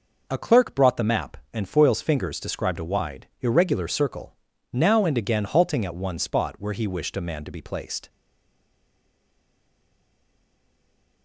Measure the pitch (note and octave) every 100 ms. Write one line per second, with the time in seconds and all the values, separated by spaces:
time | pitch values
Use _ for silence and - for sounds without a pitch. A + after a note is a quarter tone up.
0 | _ _ _ C3+ - A#3+ A#3+ - C3 -
1 | A2 A2 D2 - - A#2 F#2+ D3+ D3 A2
2 | - C#3+ F2 - - - F#2+ E2+ E2 G2
3 | D#2 C2+ - _ A#2+ C3 F3+ A2 E2+ -
4 | D3 D#2 - _ _ _ _ A#2+ D3+ A3+
5 | F#3+ B2+ G#2 G#2+ G#2 E3 F3 C3+ F#2+ E2
6 | F#2 F2 - C3+ D#2+ - G2+ G2+ G#2+ F2+
7 | D#2 G2+ F2 D2+ D2+ D#2+ - F2+ - -
8 | - _ _ _ _ _ _ _ _ _
9 | _ _ _ _ _ _ _ _ _ _
10 | _ _ _ _ _ _ _ _ _ _
11 | _ _